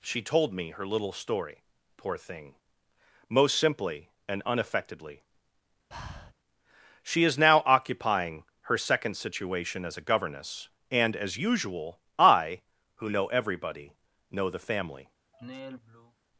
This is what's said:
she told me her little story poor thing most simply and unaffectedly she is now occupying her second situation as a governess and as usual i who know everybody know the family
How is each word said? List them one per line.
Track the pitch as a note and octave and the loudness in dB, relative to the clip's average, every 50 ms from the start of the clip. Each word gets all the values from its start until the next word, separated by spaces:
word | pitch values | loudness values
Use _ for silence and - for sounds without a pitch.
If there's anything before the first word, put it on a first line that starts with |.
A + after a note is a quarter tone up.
she | - - - A#2+ G2+ | -8 -6 -6 -6 -4
told | - D3 E3 D#3+ B2 | 0 2 2 2 2
me | F#2+ F#2 F2 D#2+ | -2 -6 -8 -8
her | - - G2 | -8 -10 -6
little | G2 G#2+ A2 G#2 G2 | -4 -2 -2 -2 -4
story | F#2 - - - A2+ G2 E2+ D2 D2 _ _ _ _ _ _ _ _ | -8 -10 -6 -4 -4 -4 -4 -8 -12 _ _ _ _ _ _ _ _
poor | - - G2 F2+ | -10 -6 -6 -6
thing | D#2 - - F2+ D#2+ D2+ C#2 C2+ _ _ _ _ _ _ _ _ _ _ _ _ _ _ _ | -6 -8 -14 -14 -14 -14 -18 -20 _ _ _ _ _ _ _ _ _ _ _ _ _ _ _
most | A2+ C3 C#3+ C3+ - - | 4 4 4 4 4 2
simply | E3 D#3 D3 - G#2 F2 D#2 D2 D#2+ _ _ _ _ | 2 2 0 0 -6 -6 -6 -8 -14 _ _ _ _
and | - G2 G2+ - | -6 -6 -4 -2
unaffectedly | A2+ A#2+ A#2+ A#2 - - G2+ - - - - D#2+ D2+ D2 - _ _ _ _ _ _ _ _ _ _ _ _ _ _ - - - - - - - - _ _ _ _ _ _ _ _ _ _ - - - _ | -2 -2 -2 -2 -2 -2 -4 -4 -4 -16 -14 -14 -16 -16 -18 _ _ _ _ _ _ _ _ _ _ _ _ _ _ -16 -14 -12 -12 -14 -14 -16 -20 _ _ _ _ _ _ _ _ _ _ -20 -20 -20 _
she | _ - - E3+ E3 | _ -2 2 4 4
is | E3 B2+ | 4 6
now | C3+ D#3 D#3 D#3 D#3 - | 6 8 8 8 8 8
occupying | C3 C3 B2+ - - B2 - - A2+ G#2 F#2+ F2 E2+ D#2+ D#2 - _ _ _ | 6 6 6 4 -2 -8 -2 0 2 2 2 0 -2 -6 -12 -16 _ _ _
her | _ - A#2+ | _ -2 -2
second | G#2+ - - C3+ - - A2+ F#2 | -2 2 2 0 2 2 -6 -6
situation | - - A2 - - G2+ F2+ F#2 F2 F2 - - G2 F2+ | -4 -8 -8 -8 -6 -6 -4 -4 -4 -4 -6 -8 -6 -8
as | E2+ D#2 | -8 -8
a | - D#2 | -8 0
governess | - A2+ G#2+ F#2 D#2+ C#2+ C#2 C#2+ - - - - - _ _ _ _ | 2 2 2 2 -2 -8 -10 -12 -12 -12 -14 -14 -18 _ _ _ _
and | C3 A#2+ A#2 A2+ G#2 | 0 2 2 2 0
as | - G#2 G2 - | -4 -6 -6 -4
usual | A#2+ E3 A3+ B3 G3+ A#2+ G2+ F2+ E2+ D#2 E2 - _ _ _ _ | -4 -2 -2 -2 -2 -2 -6 -6 -6 -8 -10 -12 _ _ _ _
i | - E3+ F#3 B2 F2+ D#2+ D#2+ F#2 - _ _ _ _ _ _ _ | 6 8 8 8 6 2 -4 -8 -12 _ _ _ _ _ _ _
who | - A#2 G#2+ | -8 -6 -2
know | G#2 G2+ G2 | 0 0 0
everybody | - A#2+ B2+ A2 G#2 F#2 E2+ E2+ E2 D2+ D2 D2 C#2+ - _ _ _ _ _ _ _ | 0 0 -2 0 -2 -6 -4 -6 -8 -8 -10 -16 -18 -20 _ _ _ _ _ _ _
know | - G2 G2 F#2 | -4 -2 -2 -2
the | E2+ F2 | -4 -6
family | - - A2+ G2+ F2+ D#2+ C#2 C2+ C2+ _ _ _ _ _ _ _ A#2+ B2 C3 C3+ C3+ C3+ C3 B2 A2+ A2 A2+ A#2 A#2 A#2 _ _ _ _ _ | -6 -4 -4 -4 -4 -6 -10 -14 -18 _ _ _ _ _ _ _ -16 -16 -14 -14 -14 -14 -16 -18 _ -20 -20 -20 -20 _ _ _ _ _ _